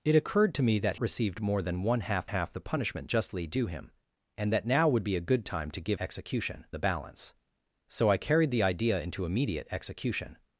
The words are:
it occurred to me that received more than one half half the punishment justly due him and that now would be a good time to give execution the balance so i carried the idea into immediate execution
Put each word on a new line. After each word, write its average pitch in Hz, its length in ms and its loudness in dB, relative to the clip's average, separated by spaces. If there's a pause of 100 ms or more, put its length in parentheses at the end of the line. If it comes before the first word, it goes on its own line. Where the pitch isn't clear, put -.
it 156 120 4
occurred 196 400 4
to 139 80 2
me 110 160 4
that 98 200 0
received 107 420 0
more 101 200 2
than 87 220 -2
one 117 180 2
half 95 260 -2
half 90 280 -4
the - 80 -8
punishment 113 480 -4
justly 101 380 0
due 113 220 -2
him 80 240 -8 (440)
and 104 160 0
that 104 140 2
now 147 220 2
would 120 160 2
be 95 120 0
a 87 40 0
good 113 260 0
time 78 260 -4
to - 80 -8
give 95 200 -2
execution - 720 -6
the 80 60 -8
balance - 560 -4 (540)
so 110 220 2
i 98 80 6
carried 156 340 2
the 117 120 2
idea 95 360 2
into 87 260 -4
immediate 92 460 0
execution - 680 -4 (220)